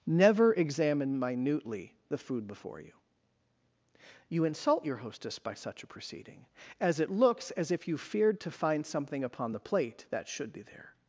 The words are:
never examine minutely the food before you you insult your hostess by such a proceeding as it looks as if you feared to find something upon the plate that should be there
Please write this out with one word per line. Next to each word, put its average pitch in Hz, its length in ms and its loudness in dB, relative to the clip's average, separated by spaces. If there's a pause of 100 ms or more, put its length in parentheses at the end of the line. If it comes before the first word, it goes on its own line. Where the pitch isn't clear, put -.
never 208 480 6
examine 143 640 2
minutely 127 720 -2 (160)
the 143 80 -2
food 117 300 -6
before 98 340 -12
you 80 100 -18 (1400)
you 165 160 2
insult - 400 0
your 135 120 -2
hostess 113 420 -10
by 107 140 -6
such - 300 -10
a - 40 -18
proceeding - 580 -16 (340)
as 170 200 2
it 160 120 0
looks 233 400 2
as 165 180 -4
if 175 180 -2
you 160 100 -2
feared 214 440 0
to 165 100 -8
find 156 340 0
something 143 380 -4
upon 120 300 -4
the 107 80 -6
plate 139 500 -2
that - 180 -4
should 123 240 -8
be 101 100 -14
there - 320 -20 (160)